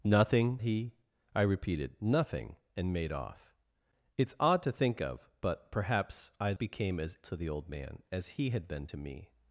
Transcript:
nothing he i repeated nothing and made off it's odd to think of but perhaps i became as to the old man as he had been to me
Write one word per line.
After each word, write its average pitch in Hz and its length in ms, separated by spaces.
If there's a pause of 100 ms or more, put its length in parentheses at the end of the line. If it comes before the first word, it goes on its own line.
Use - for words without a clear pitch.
nothing 113 580
he 113 320 (420)
i 104 60
repeated 90 580
nothing 107 560 (200)
and 92 160
made 82 200
off 64 420 (640)
it's 131 220
odd 175 240
to 131 80
think 123 280
of 65 300 (120)
but - 280
perhaps 101 720
i 101 140
became 95 460
as 85 240
to - 140
the 80 120
old 76 180
man 71 440
as - 280
he 135 120
had 95 160
been 71 200
to - 100
me 71 340 (200)